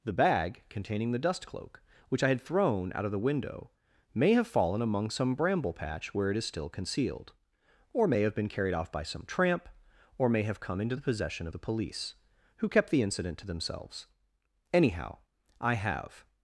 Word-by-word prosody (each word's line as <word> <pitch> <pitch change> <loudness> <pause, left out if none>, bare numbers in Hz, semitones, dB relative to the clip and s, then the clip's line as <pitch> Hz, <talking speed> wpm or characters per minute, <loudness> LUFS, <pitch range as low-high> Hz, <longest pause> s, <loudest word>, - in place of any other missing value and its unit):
The - - -4
bag, - - +3
containing 105 +3 -3
the 120 - 0
dust 180 +6 0
cloak, - - -14 0.3
which 130 +1 0
I 135 - +6
had 130 -2 +2
thrown 130 - +1
out 100 - -2
of 105 - -2
the 105 +5 0
window, 140 -4 -3 0.5
may 210 - +6
have 240 -2 +5
fallen 120 - +2
among 110 -1 0
some 130 +2 +1
bramble 175 +2 +1
patch 80 0 -7
where 100 -1 +1
it 105 - 0
is 115 - -1
still 80 -8 -5
concealed, - - -3 0.6
or - - +5
may 105 - +4
have 105 -1 +2
been 105 0 -1
carried 95 -3 -1
off 80 -1 -3
by 75 - -4
some 80 +1 -7
tramp, 180 -1 +2 0.5
or 130 - +4
may 115 -2 +4
have 105 -2 -3
come 90 +2 -4
into 115 +4 -1
the 130 - -4
possession 110 -10 -2
of 80 - -9
the 90 - -10
police, 110 -3 -4 0.4
who 220 - -1
kept 210 +1 +5
the 130 - +5
incident 90 -5 -3
to - - -13
themselves. 85 -2 -6 0.7
Anyhow, 140 - +3 0.4
I 120 +1 +3
have 110 -1 -4
110 Hz, 195 wpm, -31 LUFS, 95-135 Hz, 0.7 s, I